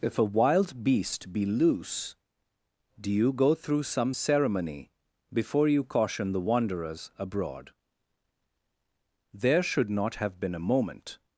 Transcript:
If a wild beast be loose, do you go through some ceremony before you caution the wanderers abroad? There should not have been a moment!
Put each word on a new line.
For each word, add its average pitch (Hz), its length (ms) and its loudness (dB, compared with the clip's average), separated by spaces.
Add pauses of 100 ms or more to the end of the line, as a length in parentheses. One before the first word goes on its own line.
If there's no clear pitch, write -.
If 123 160 -2
a 123 60 4
wild 127 600 2
beast 107 480 0
be 101 140 0
loose, 117 680 0 (840)
do 101 120 -4
you 107 200 2
go 135 220 4
through 147 300 -2
some 127 320 -2
ceremony 98 800 -2 (420)
before 143 340 2
you 147 160 4
caution 107 480 0
the 92 140 -2
wanderers 92 760 -2
abroad? 87 520 -6 (1600)
There 135 280 2
should 120 280 0
not 104 260 -2
have 95 220 -4
been 92 160 -4
a 85 100 -6
moment! 92 540 -2 (180)